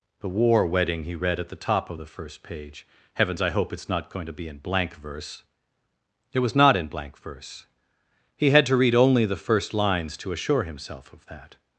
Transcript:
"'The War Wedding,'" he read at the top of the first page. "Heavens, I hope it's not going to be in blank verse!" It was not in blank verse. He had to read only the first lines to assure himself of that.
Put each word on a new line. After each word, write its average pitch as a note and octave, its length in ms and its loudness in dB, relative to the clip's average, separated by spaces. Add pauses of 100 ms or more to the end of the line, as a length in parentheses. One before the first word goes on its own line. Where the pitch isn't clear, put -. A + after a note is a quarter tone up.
(200)
"'The G2 80 -6
War A2 360 4
Wedding,'" E2+ 380 0
he D#2+ 100 -6
read F2 260 -2
at F2 100 -8
the - 60 -12
top G2+ 360 -2
of D#2+ 80 -10
the D#2 80 -12
first - 360 -16
page. D2 460 -14 (280)
"Heavens, F#2 260 0
I F2 80 2
hope F2+ 240 -2
it's - 160 -12
not E2+ 200 -2
going F2+ 180 -8
to E2 40 -10
be E2 160 -10
in C#2+ 120 -12
blank F2+ 360 -2
verse!" D2 480 -14 (880)
It C3 80 0
was B2 160 0
not C#3 220 6
in D#2+ 100 -4
blank D2 300 -10
verse. - 480 -16 (720)
He C#3+ 160 2
had D3 160 6
to C3 100 4
read B2 180 4
only B2 300 6
the F#2+ 100 -2
first G#2 380 0
lines F#2 440 0
to F#2+ 140 -8
assure A#2 320 -2
himself D2 480 -12
of - 140 -20
that. - 320 -18 (200)